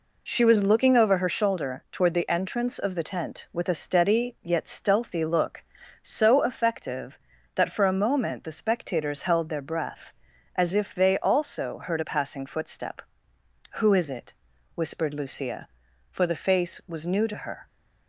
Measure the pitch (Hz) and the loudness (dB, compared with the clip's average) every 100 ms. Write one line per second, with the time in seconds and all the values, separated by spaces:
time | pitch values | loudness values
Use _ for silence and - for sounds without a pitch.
0 | _ _ - - 233 214 196 220 262 254 | _ _ -8 2 4 6 4 4 6 4
1 | 214 185 180 - 208 185 139 127 _ - | 4 2 0 0 0 0 -4 -6 _ 0
2 | 175 170 - 175 185 240 240 - 196 175 | 2 2 0 -2 -2 -4 -2 -2 -2 -4
3 | 156 185 131 - - 165 175 170 - 180 | -4 -4 -6 -8 -8 -4 0 0 2 2
4 | 175 226 247 - 170 170 - - - 208 | 4 2 -2 -8 -4 -2 -2 -4 2 0
5 | 240 170 160 165 131 - _ _ - - | 0 -4 0 0 0 -4 _ _ -20 -6
6 | - - 220 269 262 - 226 226 - 127 | 0 4 6 4 2 0 -2 -2 -8 -8
7 | 127 - _ _ _ - 165 - 190 190 | -10 -16 _ _ _ -2 -2 2 2 2
8 | 214 285 170 123 - - - 233 - 170 | 0 0 -2 -4 -6 -4 -2 -2 -2 -2
9 | 147 143 - 170 156 151 139 165 131 - | -2 -4 0 0 0 -6 -4 -6 -6 -8
10 | - _ _ _ _ - 180 196 202 - | -20 _ _ _ _ -2 2 0 -2 2
11 | 190 190 190 254 294 - 127 117 156 160 | 2 2 2 2 2 -2 -4 -8 -6 -4
12 | 156 151 139 139 135 160 - - - - | -2 -2 -2 -4 -4 -6 -4 -6 -8 -10
13 | - _ _ _ _ _ - - 214 190 | -18 _ _ _ _ _ -14 0 4 4
14 | 151 123 - _ _ _ _ - 160 - | 2 -4 -12 _ _ _ _ -4 -2 0
15 | 156 139 139 - 131 110 - _ _ _ | -4 -4 -2 -2 -2 -6 -12 _ _ _
16 | _ - 175 160 - 185 175 - - 165 | _ -2 0 0 2 2 2 -2 -4 -8
17 | 165 190 220 160 127 - - _ _ _ | -2 0 -2 -4 -10 -12 -14 _ _ _